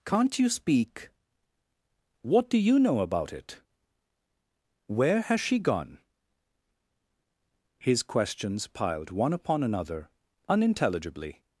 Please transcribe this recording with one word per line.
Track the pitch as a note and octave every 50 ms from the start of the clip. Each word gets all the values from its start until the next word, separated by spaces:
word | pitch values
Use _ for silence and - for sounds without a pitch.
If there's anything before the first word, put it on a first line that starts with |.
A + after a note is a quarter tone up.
| _
Can't | - G3 G#3+ B3 C4 - -
you | B3+ A#3+
speak? | - - _ - D3 B2 A2+ - _ - - - _ _ _ _ _ _ _ _ _ _ _ _ _ _ _ _ _ _ _ _ _ _ -
What | A2+ E3 A#3+ A#3+ -
do | -
you | A3+ G3+ A3 C4 C#4+
know | C4 A#3 C#3+ G#2+
about | F#2+ E2+ F#2 E2+ D#2 -
it? | - C2+ - - - - _ _ _ _ _ _ _ _ _ _ _ _ _ _ _ _ _ _ _ _ _ _ _ _ _
Where | - G#2 A2 C3 D3+ G3 A3+
has | A3 - A3+ G#3+
she | - - B3+ A#3+
gone?" | F#3+ D#3+ A2 E2+ C#2+ - - - _ _ _ _ _ _ _ _ _ _ _ _ _ _ _ _ _ _ _ _ _ _ _ _ _ _ _ _ _ _ _ _ _ _ _
His | _ - C3 B2 A#2
questions | - - - A#2+ G#2 - - - - G2+ G2 G#2 -
piled | - _ - A2 F2+ D#2+ D#2 D#2 -
one | F2+ F#2+ A#2 D3+ F3
upon | F3 _ - D#3+ D3+ C#3
another | A2+ G#2+ F#2 F2 - E2 D#2 D#2 _ _ _ _ _ _ _ _ -
unintelligibly. | F#3+ G#3+ A3 A#3 G#3+ - D3 G#2 F2+ E2+ D#2 E2 C2+ D2 D#2 D2+ - _ _ _ _ _